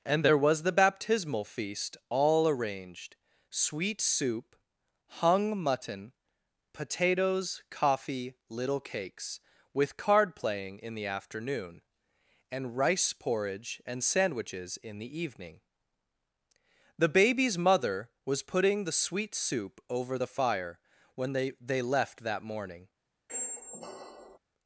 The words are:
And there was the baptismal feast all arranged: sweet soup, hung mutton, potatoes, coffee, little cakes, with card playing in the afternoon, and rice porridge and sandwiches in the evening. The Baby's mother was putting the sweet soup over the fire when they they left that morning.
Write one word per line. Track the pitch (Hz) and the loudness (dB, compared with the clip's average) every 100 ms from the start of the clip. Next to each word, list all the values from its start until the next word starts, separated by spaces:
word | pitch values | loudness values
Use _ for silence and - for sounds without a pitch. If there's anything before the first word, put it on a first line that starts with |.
And | - 151 | 0 4
there | 156 151 | 6 6
was | 147 156 | 6 4
the | 175 | 2
baptismal | 175 190 190 - 226 165 113 | 4 4 2 -2 -2 0 -4
feast | 101 - 101 104 - - _ | -4 -6 -6 -6 -10 -12 _
all | 127 147 160 160 | 2 4 6 4
arranged: | 135 110 98 92 85 - - _ _ _ | 2 -2 -4 -10 -14 -16 -20 _ _ _
sweet | - - 151 196 214 | -4 -2 0 -2 -2
soup, | - - 135 113 - _ _ _ _ _ _ | -2 0 0 -2 -6 _ _ _ _ _ _
hung | - 170 190 208 208 | 2 4 4 2 0
mutton, | 151 127 - 98 107 _ _ _ _ _ _ | 0 -2 -4 -10 -12 _ _ _ _ _ _
potatoes, | - 147 - 180 180 190 190 180 - _ | -10 -8 0 2 4 2 0 -4 -10 _
coffee, | - 147 135 - 131 123 - _ | 0 2 2 -2 -6 -6 -12 _
little | 113 127 139 | -4 -2 -2
cakes, | - 117 95 - - - _ _ _ | -4 -6 -6 -10 -12 -12 _ _ _
with | 135 143 - | 0 0 0
card | - 208 202 - | 4 4 4 -2
playing | 113 101 95 98 | -4 -2 -6 -10
in | 113 | -10
the | 113 | -6
afternoon, | 101 98 - 110 120 135 90 87 _ _ _ _ _ _ _ | -4 -6 -6 -8 -4 -4 -6 -14 _ _ _ _ _ _ _
and | 131 131 120 | -8 -6 0
rice | 143 185 - | 2 2 -2
porridge | - 143 113 101 98 120 - | -2 -2 0 -2 -6 -10 -12
and | - 127 | -8 -4
sandwiches | - 185 190 127 101 95 90 - | 0 2 2 0 -6 -8 -8 -10
in | 113 104 | -12 -10
the | 120 151 | -10 -6
evening. | 165 107 87 87 _ _ _ _ _ _ _ _ _ _ _ _ _ - | -8 -8 -16 -16 _ _ _ _ _ _ _ _ _ _ _ _ _ 2
The | 160 | 4
Baby's | 185 226 247 254 175 | 6 6 4 2 4
mother | 175 190 113 95 117 _ | 4 6 4 -2 -8 _
was | - 139 | -4 -4
putting | - 185 190 202 | 0 2 4 2
the | 175 | -2
sweet | - - 180 214 | -2 -2 -2 -4
soup | - - 131 95 - _ | -6 -2 -2 -4 -12 _
over | 123 127 127 | -4 -2 -2
the | 123 | -2
fire | - 127 101 87 85 _ _ _ | 0 2 2 -2 -10 _ _ _
when | - 131 | -6 -2
they | 135 135 - | 0 -2 -4
they | 123 131 | -2 -2
left | 123 135 113 - | 2 0 0 -4
that | 113 101 | -6 -6
morning. | 107 107 98 87 95 _ _ _ _ - - - - - - - - - - - _ _ | -6 -6 -8 -12 -18 _ _ _ _ -8 -6 -8 -14 -14 -14 -14 -16 -18 -20 -20 _ _